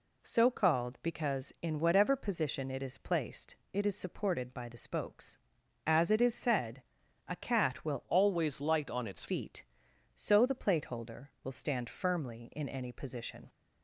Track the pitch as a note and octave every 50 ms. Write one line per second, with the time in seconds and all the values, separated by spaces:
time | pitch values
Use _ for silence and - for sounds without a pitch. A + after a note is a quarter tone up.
0 | _ _ _ _ _ - - A#3 A#3 B3+ B3 - - F3 C#3+ B2 B2 B2 B2+ -
1 | - E3+ - - D#3+ C#3+ C#3 C3+ C3+ - - _ - E3 D#3 D3 D#3+ E3+ F3 G3
2 | G#3 A3 C#4 B3+ - - F3+ - D#3 C#3 - - C3 C3+ C3 C3+ C#3 B2+ - -
3 | _ - F3+ D#3 B2 - C3 - - - - _ _ _ - G3+ F#3+ G#3 F#3 -
4 | - F3+ _ - - G3+ F3 C3+ B2+ B2+ - B2+ A#2+ A#2+ - - - - - D#3+
5 | B2+ - - - - - - _ _ _ _ _ _ _ _ _ _ D#3+ D#3+ D#3+
6 | E3+ E3 G#3+ G#3+ A#3+ B3 A#3 - - B3 A3 D#3+ A#2+ A2+ B2+ - _ _ _ _
7 | _ _ _ _ _ - - _ - - A#3+ A3 D#3+ C3 - - - D#3 C#3+ C3
8 | _ _ D#3 F#3 G3+ G#3 F#3 E3+ D#3+ D3+ C3 - C#3+ D#3 D#3+ D#3 D3 A2+ A2 B2
9 | A#2+ G#2+ - - - - G3 D3+ G#2+ - - - - _ _ _ _ _ _ _
10 | _ _ _ - - - G#3 G#3 A#3+ A#3+ C4+ - - G#3+ F3+ D#3 - - B2 A#2
11 | A2+ A#2 A#2 A#2+ C#3 - _ _ _ C3 C3+ - - D#3 C3+ B2 A#2+ - - -
12 | - F3+ F3+ E3+ C#3+ B2 A2+ A#2 A#2 - - D3 D3 C3 - C3+ B2+ B2 A#2+ -
13 | - B2+ C3 A#2+ - - - - - - _ _ _ _ _ _